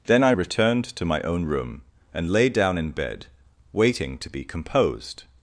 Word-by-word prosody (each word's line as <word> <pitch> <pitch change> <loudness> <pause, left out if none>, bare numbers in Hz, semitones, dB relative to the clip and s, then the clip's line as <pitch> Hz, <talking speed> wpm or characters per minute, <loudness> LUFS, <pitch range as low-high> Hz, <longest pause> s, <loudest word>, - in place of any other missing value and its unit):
Then 120 +3 +6
I 130 - +7
returned 115 +3 +2
to 120 -8 -8
my 80 -2 0
own 85 +1 -2
room 70 -5 -4 0.3
and 85 +2 -3
lay 115 +6 +5
down 95 -7 +2
in 80 -1 -4
bed, - - -7 0.5
waiting 110 - +1
to - - -10
be 70 -1 -9
composed. 80 -6 -2
90 Hz, 175 wpm, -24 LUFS, 80-115 Hz, 0.5 s, I